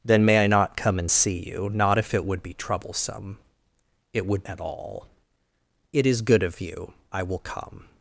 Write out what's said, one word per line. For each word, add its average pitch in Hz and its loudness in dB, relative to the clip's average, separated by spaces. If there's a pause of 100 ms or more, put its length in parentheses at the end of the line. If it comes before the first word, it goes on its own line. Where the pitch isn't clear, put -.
"Then 110 6
may 107 6
I 101 4
not 101 2
come 95 0
and 87 -2
see 87 0
you? 90 -6
Not 104 2
if - -2
it 90 0
would 92 -4
be 87 -12
troublesome." 101 -8 (760)
"It 101 -4
would 98 -2
at 95 -12
all." 82 -10 (880)
"It 139 2
is 120 4
good 110 6
of 87 -6
you. 82 -10 (180)
I 95 -4
will 90 -4
come." - -12 (120)